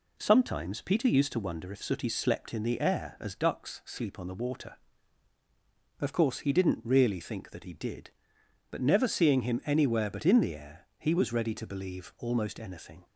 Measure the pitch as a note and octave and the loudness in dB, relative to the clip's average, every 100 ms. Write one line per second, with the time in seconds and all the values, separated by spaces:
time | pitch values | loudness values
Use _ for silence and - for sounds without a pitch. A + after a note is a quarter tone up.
0 | _ _ - A#3 B3+ D2 E2+ G#2 - F#3+ | _ _ 4 4 4 -4 -4 -8 -2 0
1 | B3 C3 C#3 A#2 F#2+ D#2+ F2+ G2+ - B2+ | 4 4 2 -2 -4 -6 -8 -10 -6 -4
2 | A#2 - - A2+ - A2+ A2+ A#2+ D#3 D#3+ | -2 -2 0 -2 -4 -4 -2 0 0 0
3 | D#2 - G#2 - D#3+ - - - - - | -6 -8 -10 -2 -2 -2 -12 -16 -14 -6
4 | A2 - F2+ F#2 B2 B2+ - - _ _ | -6 -6 -8 -6 -6 -6 -12 -16 _ _
5 | _ _ _ _ _ _ _ _ _ _ | _ _ _ _ _ _ _ _ _ _
6 | C#3 - D3 - D3 C#3 F3+ A2+ A2+ C3+ | -2 2 2 2 0 2 2 0 2 4
7 | B2 F#2 - G2+ - F#2 F#2+ D#2+ A#2+ C#2+ | 4 0 -6 -8 -8 -14 -12 -8 -6 -8
8 | - _ _ _ _ _ _ - B2+ G3+ | -14 _ _ _ _ _ _ -2 2 4
9 | A#3+ - D#3+ C3 A2+ A#2 - D3 C#3 A2+ | 2 4 4 4 2 -2 0 2 4 2
10 | G#2 G2+ E3 A#3+ A2 D2+ C#2+ D2+ _ _ | 0 0 4 6 4 -4 -12 -18 _ _
11 | D3+ E3+ A#2+ A#2 A2+ G#2 G2 G2 F#2+ F#2 | 0 2 2 0 -2 -4 -6 -6 -6 -8
12 | - _ A#2+ A#2+ G#2+ - G2+ E2+ - D#2+ | -12 _ -2 0 -2 -6 -10 -10 -14 -18
13 | - | -20